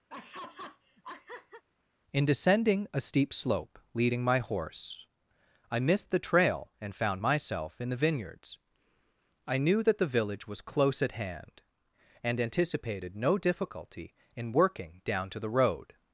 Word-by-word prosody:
In 140 +1 +2
descending 200 - +4
a 135 - -1
steep 140 +1 +3
slope, - - +1
leading 120 +1 +1
my 125 +1 +3
horse, 120 - -7 0.6
I 115 0 -1
missed 180 +12 +2
the 185 - 0
trail 175 +1 +3
and 100 -2 -10
found 100 -3 -2
myself 120 - -1
in 120 - -5
the 125 - -3
vineyards. 150 -7 -3 0.9
I 130 - 0
knew 180 +11 +2
that 220 -2 +4
the 180 -10 -1
village 105 -4 -1
was 105 -1 -1
close 140 -2 +1
at 130 -3 0
hand 90 -5 -10 0.6
and 120 0 -1
anticipated 115 - -1
no 175 - +2
difficulty 180 -1 -5 0.2
in 115 -1 -7
working 125 - +1
down 95 0 -3
to 110 - -8
the 110 0 -6
road. 130 +2 +1
130 Hz, 140 wpm, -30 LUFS, 110-165 Hz, 0.9 s, descending